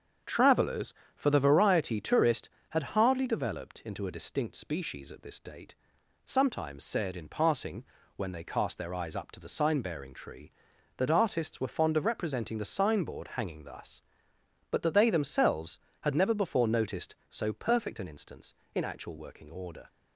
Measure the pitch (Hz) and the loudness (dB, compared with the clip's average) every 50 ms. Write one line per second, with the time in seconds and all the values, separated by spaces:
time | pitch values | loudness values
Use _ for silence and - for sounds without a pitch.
0 | _ _ _ _ _ - - - 247 285 254 180 95 71 65 87 - - - _ | _ _ _ _ _ -4 2 6 6 6 8 6 4 2 0 -4 -4 -6 -8 _
1 | - _ _ _ - 151 139 143 131 139 147 165 208 202 185 170 - - 113 104 | -20 _ _ _ 2 4 4 6 6 6 6 6 6 6 4 4 2 0 -2 -2
2 | - - 240 254 127 120 117 - - - _ _ _ _ - 160 143 - - 214 | 0 2 4 6 6 6 4 2 -4 -14 _ _ _ _ -2 -2 -2 0 2 4
3 | 220 247 262 254 262 233 240 160 139 110 85 73 67 - - - - 113 98 - | 4 4 4 2 0 0 0 0 0 -2 -2 -4 -8 -10 -14 -10 -8 -6 -4 -4
4 | 101 92 80 85 - - _ 139 123 107 - - - _ 151 185 170 - - 69 | -4 -4 -4 -4 -8 -2 _ -2 -2 -2 -6 -10 -6 _ -4 -4 -4 -6 -8 -10
5 | 67 73 - - - 71 - - _ 78 76 73 - - - _ _ _ _ _ | -12 -12 -14 -12 -12 -12 -12 -10 _ -12 -12 -12 -16 -16 -20 _ _ _ _ _
6 | _ _ _ _ _ - - 262 277 262 - - 82 71 71 71 - - - 120 | _ _ _ _ _ -2 0 2 2 2 0 -4 -6 -6 -8 -8 -8 -4 -2 -2
7 | 104 92 90 90 80 76 - - 160 165 147 - - 80 82 107 - _ _ _ | -2 -2 -4 -6 -10 -10 -2 2 2 2 2 2 -2 -6 -8 -8 -12 _ _ _
8 | _ _ _ - 98 95 90 82 82 - - 123 107 90 - - 87 85 90 90 | _ _ _ -6 -4 -4 -4 -6 -8 -4 0 0 0 0 -2 -6 -6 -6 -4 -4
9 | 87 82 80 101 - - - - 82 82 - - 147 156 160 143 98 90 82 71 | -4 -4 -4 -6 -8 -8 -14 -14 -10 -8 -2 0 2 2 2 0 -2 -4 -6 -6
10 | 67 67 67 - - 73 65 64 73 - _ _ _ _ _ _ _ _ _ - | -8 -12 -14 -14 -14 -14 -14 -14 -16 -18 _ _ _ _ _ _ _ _ _ -4
11 | 127 123 156 180 226 202 - 170 156 - - - 131 120 - - 160 160 156 156 | 0 2 4 4 4 2 0 -2 -4 -4 -4 -4 -6 -4 2 2 2 4 4 2
12 | 151 208 220 - - 151 139 123 110 - 113 110 107 - - - 196 214 220 208 | 2 0 -2 -2 -4 -2 -2 -2 -2 -2 -4 -4 -4 -2 0 2 2 2 2 0
13 | 147 - 71 76 82 - - - 113 87 78 76 73 71 67 - - - - - | 0 -2 -6 -8 -8 -6 -4 -4 -4 -4 -6 -10 -12 -12 -14 -12 -14 -16 -16 -18
14 | _ _ _ _ _ _ _ _ _ _ _ _ _ _ - 151 - 165 156 202 | _ _ _ _ _ _ _ _ _ _ _ _ _ _ -4 0 0 4 4 6
15 | 226 240 190 160 143 - - - 262 156 90 78 82 90 - - _ _ _ _ | 6 6 4 2 0 0 2 4 4 4 4 0 -4 -8 -10 -12 _ _ _ _
16 | - 151 127 151 190 208 226 208 196 - - 127 120 110 113 113 110 104 - 90 | -4 0 2 2 2 2 2 0 -2 0 2 2 4 4 4 2 2 0 -2 -6
17 | - - - _ _ _ - - 110 107 107 _ - - 240 240 - - - - | -6 -8 -10 _ _ _ -6 -2 -2 -2 -2 _ 0 2 2 2 0 -4 -6 -6
18 | 98 85 73 73 - - - 73 - - - _ _ _ _ 190 151 104 87 - | -8 -8 -8 -12 -14 -14 -14 -16 -16 -18 -20 _ _ _ _ -2 -2 -2 -6 -8
19 | - 87 80 78 78 71 - - 80 78 80 92 92 87 80 69 62 - _ _ | -8 -10 -8 -8 -10 -12 -12 -14 -16 -12 -10 -8 -8 -8 -10 -12 -16 -18 _ _
20 | _ _ _ | _ _ _